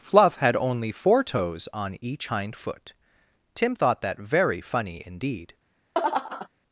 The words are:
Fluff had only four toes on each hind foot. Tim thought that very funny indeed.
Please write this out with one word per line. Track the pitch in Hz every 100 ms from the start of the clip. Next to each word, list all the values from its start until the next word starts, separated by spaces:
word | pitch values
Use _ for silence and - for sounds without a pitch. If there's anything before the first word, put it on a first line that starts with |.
Fluff | - 196 185 -
had | 127
only | 117 131 123 113
four | - 185 247
toes | 254 104 87 82 -
on | 107 98 95
each | 120 147 -
hind | 110 104
foot. | - - - - _ _ _ _ _ _ -
Tim | 240
thought | 254 135 113
that | 98 -
very | 104 156 170 90
funny | - 123 101 82 -
indeed. | 90 139 104 85 _ _ _ _ 330 339 277 - - - _ _